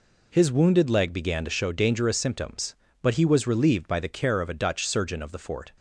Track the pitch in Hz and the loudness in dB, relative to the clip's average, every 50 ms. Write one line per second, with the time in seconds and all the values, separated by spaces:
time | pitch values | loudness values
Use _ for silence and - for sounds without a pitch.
0 | _ _ _ _ _ _ - 170 180 147 120 135 160 180 185 180 160 127 113 104 | _ _ _ _ _ _ 2 2 2 4 4 4 4 6 6 4 4 4 2 2
1 | 95 85 87 90 82 92 82 80 80 78 - - 104 90 85 87 104 113 120 107 | 2 0 -2 -4 -2 -2 -2 -2 -4 -4 -4 -4 -4 -4 0 0 0 0 2 0
2 | 120 113 104 - - 135 113 - 85 - - - - - - _ _ _ _ _ | 0 -2 -2 -2 -4 -4 -4 -6 -8 -10 -8 -10 -10 -10 -12 _ _ _ _ _
3 | - 123 113 135 165 151 151 135 - 120 117 110 139 165 123 90 80 - 90 85 | -2 0 2 2 4 4 4 2 2 0 0 2 4 2 2 2 -2 -2 -4 -2
4 | 82 90 - - - 131 110 95 87 85 85 76 104 90 82 - - - - 113 | -2 -6 -6 -4 -2 -2 0 0 -2 -4 -4 -4 -2 -2 -2 -4 -6 -2 -2 -2
5 | 95 80 90 80 76 76 78 78 - - 80 65 65 - _ _ | -2 -2 -4 -8 -8 -10 -12 -14 -10 -8 -10 -10 -10 -16 _ _